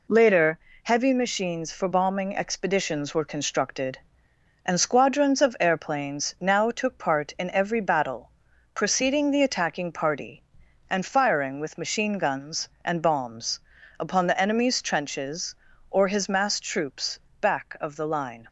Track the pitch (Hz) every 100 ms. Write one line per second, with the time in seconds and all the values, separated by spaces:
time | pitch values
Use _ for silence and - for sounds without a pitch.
0 | - 214 226 185 156 165 - - - 233
1 | 262 254 247 - 180 165 160 - 190 185
2 | 190 196 190 - 170 - 185 196 - 151
3 | 143 165 151 151 139 - 131 - 131 131
4 | _ _ _ _ _ _ - 180 - 247
5 | 269 269 285 269 277 233 175 160 - 147
6 | 143 143 - - 180 202 226 233 254 _
7 | 180 151 147 - 180 196 196 233 190 165
8 | 135 120 - _ _ _ _ - 202 -
9 | 262 294 285 277 269 - 165 - 175 -
10 | 160 139 113 - _ - - _ _ 190
11 | 180 269 247 156 135 139 151 - 160 -
12 | 214 202 151 135 143 165 - _ - 175
13 | 165 147 123 113 - - _ - - -
14 | 165 185 180 - 196 226 247 240 - 165
15 | 143 - 135 170 - - _ - - 190
16 | 196 208 190 190 202 - - 202 143 -
17 | - - _ _ 202 147 - - 160 147
18 | 156 151 131 117 113